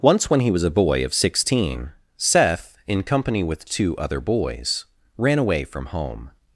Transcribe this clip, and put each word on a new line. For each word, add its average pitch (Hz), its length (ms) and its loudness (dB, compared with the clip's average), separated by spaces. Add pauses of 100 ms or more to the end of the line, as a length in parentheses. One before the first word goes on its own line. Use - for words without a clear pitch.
Once 165 300 4
when 143 80 4
he 123 100 2
was 87 140 2
a 85 80 2
boy 76 340 2
of 67 80 -6
sixteen, 76 760 -2 (260)
Seth - 580 0 (120)
in 98 160 -2
company 131 400 0
with 80 220 -4
two 92 320 -2
other 73 220 -4
boys 65 640 -4 (300)
ran 139 220 0
away 95 260 0
from 65 240 -10
home. 64 440 -8 (240)